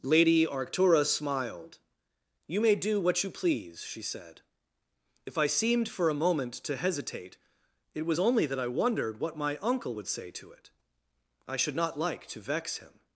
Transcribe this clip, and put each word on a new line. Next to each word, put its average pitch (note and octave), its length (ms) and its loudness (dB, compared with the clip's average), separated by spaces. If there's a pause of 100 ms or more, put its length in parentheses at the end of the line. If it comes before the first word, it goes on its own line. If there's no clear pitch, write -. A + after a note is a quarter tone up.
Lady D#3+ 440 6
Arctura D3+ 580 2
smiled. A#2+ 720 -4 (720)
"You F3+ 120 -2
may A3 140 6
do G3+ 260 2
what F3 240 2
you G3 60 -2
please," A2 540 -2
she - 180 -10
said. F2 400 -10 (840)
"If - 100 -6
I D#3 80 2
seemed A#3 420 2
for E3+ 220 0
a D3+ 60 2
moment C#3+ 480 2
to C#3 120 -2
hesitate, B2+ 640 -4 (560)
it D#3 140 -4
was E3 120 2
only G3+ 300 4
that C3 140 -2
I B2 80 -2
wondered C3 500 0
what D#3 180 -4
my D3 200 -2
uncle G3+ 400 -2
would G#2 120 -6
say F#2 260 -6
to - 180 -14
it. - 180 -20 (760)
I C3 100 -4
should C3 180 -2
not D#3+ 240 -2
like D#3 280 -2
to - 140 -12
vex D3 360 -4
him." - 220 -18 (160)